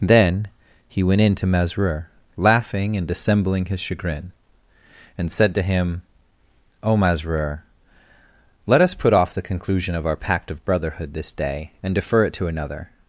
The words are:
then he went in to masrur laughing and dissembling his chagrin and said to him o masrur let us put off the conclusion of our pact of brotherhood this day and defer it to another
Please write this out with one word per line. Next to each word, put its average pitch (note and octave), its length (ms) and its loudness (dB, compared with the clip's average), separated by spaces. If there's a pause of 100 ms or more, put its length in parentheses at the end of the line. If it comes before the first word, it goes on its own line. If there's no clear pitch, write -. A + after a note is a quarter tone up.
then G2+ 460 4 (400)
he - 160 -2
went F#2+ 180 4
in G#2 140 4
to F#2 100 -4
masrur F2 600 0 (300)
laughing G#2 580 2
and F2+ 100 -2
dissembling F#2+ 600 0
his F#2 160 -4
chagrin E2+ 500 -6 (880)
and F2 120 -4
said G2+ 260 2
to F#2+ 60 0
him F2+ 420 0 (800)
o A2 140 0
masrur D#2+ 680 0 (1000)
let B2+ 140 4
us F3+ 140 4
put A#2 180 2
off F2+ 220 2
the F#2 80 -4
conclusion F2+ 540 -2
of D#2+ 100 -4
our D#2 100 0
pact - 360 -4
of D#2 120 -10
brotherhood D#2+ 500 -2
this C#2 200 -8
day D2 400 -6 (100)
and F#2+ 100 -2
defer A2 300 2
it G2 100 0
to F2+ 140 -4
another D2+ 440 -8 (160)